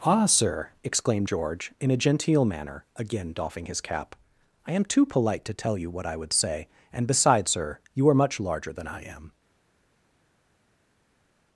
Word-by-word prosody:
"Ah, 210 +3 +4
sir," 195 - +4
exclaimed 100 -4 0
George, 85 -1 -5
in 135 -2 +1
a 130 - +3
genteel 145 +2 +3
manner, 75 -8 -6
again 105 -8 -7
doffing - - -7
his - - -5
cap, - - -7 0.5
"I - - -9
am 195 +3 +1
too 280 +7 +4
polite 115 - -1
to 110 - -7
tell 105 +1 -3
you 85 -1 -8
what 90 +1 -8
I 80 - -5
would 80 -1 -7
say, - - +1 0.2
and 120 -1 -3
besides, 135 +1 +5
sir, 75 -1 -1
you 135 +3 +3
are 150 - +7
much 140 +1 +2
larger - - -5
than - - -11
I - - -11
am." 80 +1 -17
115 Hz, 170 wpm, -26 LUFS, 85-140 Hz, 0.5 s, are